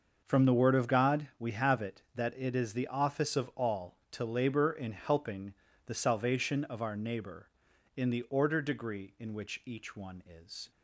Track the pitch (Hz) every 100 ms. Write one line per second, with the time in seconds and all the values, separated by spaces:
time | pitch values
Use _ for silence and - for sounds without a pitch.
0 | _ _ - 135 131 123 131 131 120 131
1 | 131 151 147 _ 117 107 135 123 101 -
2 | _ - 120 131 131 127 117 113 131 135
3 | 143 - 147 139 117 - 123 101 90 _
4 | _ - 117 120 131 143 151 156 117 101
5 | - 147 120 98 98 - _ _ - 113
6 | 127 110 120 127 - 143 147 117 110 104
7 | 110 117 98 85 - _ _ _ _ -
8 | 127 120 120 135 147 160 147 120 117 101
9 | 98 _ 110 107 104 - - 113 - 104
10 | 95 92 87 82 85 - - _